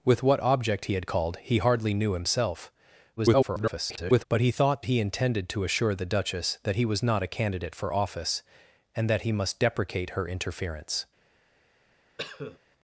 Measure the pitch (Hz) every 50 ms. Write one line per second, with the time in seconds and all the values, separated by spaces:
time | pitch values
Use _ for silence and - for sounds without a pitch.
0 | _ 127 123 - 127 135 139 - - 123 135 131 117 110 104 - - - 101 92
1 | 90 - - 92 82 85 90 - - - 123 107 - 123 123 117 107 110 101 101
2 | 107 107 92 87 87 - - 123 120 98 82 - - - _ _ _ _ - -
3 | _ _ _ 113 113 117 110 135 131 - 92 101 104 - - - - - - -
4 | - - 127 120 - _ 117 107 123 123 - - 143 139 143 - - - 127 117
5 | 104 101 - - 127 127 117 104 92 - - 107 95 87 - - 120 110 98 92
6 | 95 87 107 101 92 - - 90 82 - - - _ 107 95 107 123 110 107 98
7 | 120 120 113 101 92 90 - - 113 104 95 87 87 80 - - - 92 - 101
8 | 101 - - 87 82 - - - _ _ - - - _ _ _ _ _ _ 113
9 | 113 110 110 101 - 117 110 101 95 - - _ 123 117 - - 101 - - 95
10 | 90 - - 98 92 85 90 90 - 95 - - 98 87 80 76 76 - - -
11 | - _ _ _ _ _ _ _ _ _ _ _ _ _ _ _ _ _ _ _
12 | _ _ _ - - - - - 147 - - _ _ _ _ _ _ _